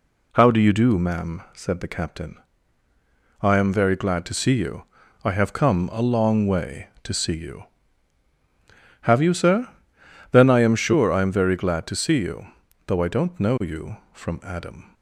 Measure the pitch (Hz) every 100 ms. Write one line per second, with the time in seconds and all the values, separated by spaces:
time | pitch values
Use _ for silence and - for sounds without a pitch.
0 | _ _ _ - 120 113 107 104 123 98
1 | 87 85 82 85 - - - 87 - -
2 | 80 - 85 - _ _ _ _ _ _
3 | _ _ _ _ 101 101 98 98 98 92
4 | 101 87 - 101 127 127 76 67 - _
5 | _ _ 107 95 101 - 147 92 90 110
6 | 120 117 110 110 101 92 73 69 - _
7 | - - - 80 76 - - _ _ _
8 | _ _ _ _ _ _ _ _ _ _
9 | - 120 165 175 170 202 247 _ _ _
10 | - - - 127 131 123 117 113 - 165
11 | 101 90 95 98 92 92 95 82 - 98
12 | - 151 85 53 - _ _ _ - 92
13 | 87 113 175 175 104 127 87 78 73 107
14 | _ - - 85 95 87 - - - _